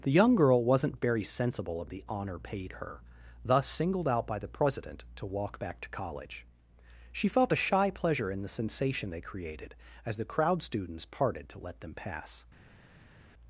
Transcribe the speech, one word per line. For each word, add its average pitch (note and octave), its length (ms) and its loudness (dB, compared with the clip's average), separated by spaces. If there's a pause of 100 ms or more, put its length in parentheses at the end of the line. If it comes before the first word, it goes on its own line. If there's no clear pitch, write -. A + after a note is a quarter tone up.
The C#3 80 2
young G#3+ 240 8
girl C3 280 8
wasn't C3 360 4
very A#2 240 2
sensible F#2 560 0
of E2 100 -8
the F#2 200 -10
honor G2+ 300 -4
paid F#2 340 -8
her, - 300 -12 (420)
thus C3 220 6
singled F3 400 0
out A#2 180 2
by G#2+ 140 -4
the G#2 80 -8
President G2+ 580 -2 (100)
to - 120 -8
walk G2 320 -4
back F2+ 220 -8
to - 80 -12
college. D#2+ 580 -8 (640)
She - 160 0
felt B3+ 260 4
a D3+ 60 4
shy G3 340 2
pleasure C3 400 0
in G2 100 -4
the G2 80 -4
sensation A#2 600 -2
they E2 100 -6
created E2 540 -10 (300)
as G#2+ 100 -4
the A2 100 -4
crowd D#3+ 380 2
students E2+ 420 -4
parted G2+ 440 -2
to G2 100 -14
let F2 220 -12
them D#2 140 -10
pass. - 500 -10 (1040)